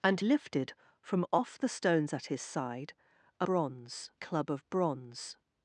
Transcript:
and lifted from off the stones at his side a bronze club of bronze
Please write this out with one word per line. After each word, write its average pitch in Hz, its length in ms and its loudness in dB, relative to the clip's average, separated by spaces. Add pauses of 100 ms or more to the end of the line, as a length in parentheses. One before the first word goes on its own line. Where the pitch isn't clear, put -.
and 190 180 4
lifted 208 520 0 (280)
from 180 300 0
off - 260 2
the 269 100 0
stones 165 460 2
at 135 120 -6
his 139 160 -4
side 131 520 -6 (460)
a 180 80 2
bronze 135 680 -2
club 151 360 -2
of 139 200 -4
bronze 127 680 -2 (280)